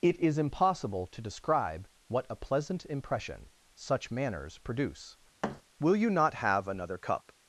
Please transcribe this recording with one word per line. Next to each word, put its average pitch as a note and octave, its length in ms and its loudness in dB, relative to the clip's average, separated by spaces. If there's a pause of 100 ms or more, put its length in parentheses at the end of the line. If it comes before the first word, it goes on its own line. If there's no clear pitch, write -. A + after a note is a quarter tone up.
It F3 140 4
is D#3 220 2
impossible C#3+ 640 0
to - 160 -14
describe G2+ 680 -2 (200)
what B2 200 0
a G#2+ 80 -8
pleasant D3+ 520 -2
impression - 640 -6 (240)
such - 360 -2
manners G#2+ 460 -4
produce! A#2 600 -6 (640)
"Will E3 160 4
you G#3+ 140 4
not D#3 240 4
have G2+ 340 2
another F#2 300 -6
cup?" - 340 -4 (180)